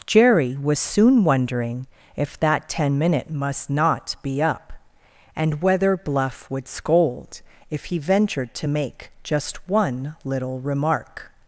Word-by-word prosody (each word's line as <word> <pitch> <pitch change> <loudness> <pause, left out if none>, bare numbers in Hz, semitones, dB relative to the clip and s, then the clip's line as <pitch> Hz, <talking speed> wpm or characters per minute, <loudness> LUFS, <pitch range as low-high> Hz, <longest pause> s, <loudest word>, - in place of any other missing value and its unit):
Jerry 215 - +6
was 150 0 +1
soon 230 +2 +5
wondering 125 -4 0 0.3
if 145 0 -4
that 155 -1 +2
ten 140 -3 0
minute 160 -2 +1
must 140 -2 -4
not 155 +3 +1
be 140 +1 -3
up, 160 -1 -1 0.6
and 155 0 -1
whether 190 +1 +3
Bluff 140 -7 -3
would 135 -1 -6
scold 160 -2 0 0.3
if 150 - -6
he 175 - -3
ventured 170 - 0
to 150 - -4
make 145 -3 -4
just 150 +4 -4
one 155 -9 0
little 130 -1 -4
remark. 145 +3 -3
150 Hz, 135 wpm, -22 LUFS, 135-170 Hz, 0.6 s, Jerry